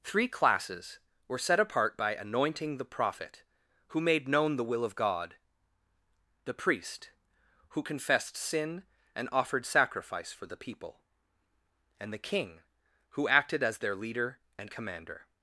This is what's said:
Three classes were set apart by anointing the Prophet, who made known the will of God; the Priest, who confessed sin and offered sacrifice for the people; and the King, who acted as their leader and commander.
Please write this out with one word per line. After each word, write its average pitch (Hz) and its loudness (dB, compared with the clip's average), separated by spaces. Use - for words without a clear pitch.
Three 226 0
classes 101 0
were 127 -4
set 175 4
apart 131 2
by 107 0
anointing 139 0
the 127 -8
Prophet, - -2
who 160 0
made 160 2
known 147 4
the 123 0
will 117 0
of 110 -2
God; 87 0
the 123 -4
Priest, - -2
who 151 -4
confessed 143 0
sin 160 -4
and 120 -6
offered 127 0
sacrifice 98 0
for - -14
the 87 -12
people; - -12
and 104 -8
the 107 -10
King, 104 -4
who - 0
acted 143 4
as 113 2
their 101 -2
leader 117 -4
and 104 -12
commander. 85 -10